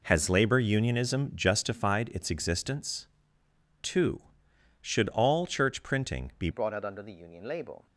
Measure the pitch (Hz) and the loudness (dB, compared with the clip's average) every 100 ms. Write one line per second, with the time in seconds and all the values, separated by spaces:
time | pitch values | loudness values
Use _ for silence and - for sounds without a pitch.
0 | - 82 85 92 110 127 110 104 117 120 | 4 2 4 4 6 4 4 2 2 0
1 | 123 131 143 90 92 104 - 117 104 101 | 0 -2 -2 0 2 2 -2 -2 0 0
2 | 117 - - 80 - 87 - 143 - - | -2 -6 -6 -4 0 -2 -2 -6 -6 -10
3 | - _ _ _ _ _ _ _ - 185 | -12 _ _ _ _ _ _ _ -2 2
4 | 156 - - _ _ _ _ _ - - | 2 0 -12 _ _ _ _ _ -2 2
5 | 101 - 127 160 175 - 135 - - 135 | 2 4 4 2 -2 0 0 0 -4 -2
6 | 131 64 65 - 85 - 107 104 101 98 | -2 -4 -6 -4 -4 0 -4 -2 -8 -8
7 | 104 87 85 85 107 165 123 50 _ | -14 -16 -18 -14 -8 -8 -8 -14 _